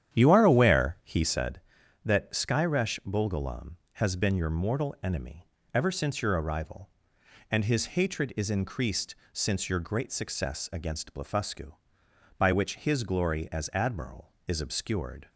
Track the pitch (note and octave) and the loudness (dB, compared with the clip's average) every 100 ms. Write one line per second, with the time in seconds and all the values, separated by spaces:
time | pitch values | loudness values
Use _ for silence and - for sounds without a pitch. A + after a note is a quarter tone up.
0 | _ - C3 G3+ G#3+ B2 A#2+ C#2 C2 - | _ 6 8 8 8 8 8 6 4 -2
1 | - E2+ D#2+ - B1+ - _ _ _ _ | -4 0 0 -2 -4 -8 _ _ _ _
2 | - G2+ - - - C3 E3+ C#3+ A2+ - | 0 0 0 -8 -2 0 0 0 -2 -4
3 | - G2+ G#2+ D#2+ C2+ A#1 C2 E2 _ - | -2 0 0 -2 -4 -6 -12 -16 _ -2
4 | G#2 F#2 G2+ F#2+ D#2+ D#2+ G2 C#3 C#3+ - | -2 2 2 2 0 0 0 -2 -4 -4
5 | F#2+ E2 B1 E2 _ _ _ A#2+ F3+ F3+ | -4 -2 -4 -14 _ _ _ 0 0 -2
6 | C#3+ - A2 F2 D#2 D#2+ D#2+ - F#2+ _ | -4 -2 0 0 0 -4 -6 -12 -18 _
7 | _ _ _ - _ A2 G#2+ A#2 - F3 | _ _ _ -20 _ -2 2 0 0 -2
8 | F#3+ - C#3+ - G#2 G2+ F#2+ - A#2+ F2+ | -2 -2 -4 -2 -2 0 -2 -2 -2 -2
9 | - - _ - - F#2+ - F#2 E2+ A2 | -6 -14 _ -6 -2 -2 0 -2 -2 -4
10 | - - A2 - C2+ C#2 - F2 D#2+ D#2 | -4 -8 -8 -4 -4 -4 -8 -6 -6 -6
11 | - C#2+ C2+ G#2 - - C#2 - _ _ | -8 -10 -4 -4 -4 -10 -14 -18 _ _
12 | _ _ _ _ F#2+ F#2 F#2 - D3 C#3+ | _ _ _ _ 2 4 0 -2 -2 -2
13 | A#2 F#2 E2+ D#2 - D#2+ D#2 G2 A#2+ G2 | 0 0 0 -2 -4 -6 -4 -2 -2 -4
14 | B1 A#1+ - _ - E2+ C#2+ - - G#2 | -10 -14 -20 _ -6 -4 -4 -8 -4 -4
15 | C2 C2+ - | -4 -12 -18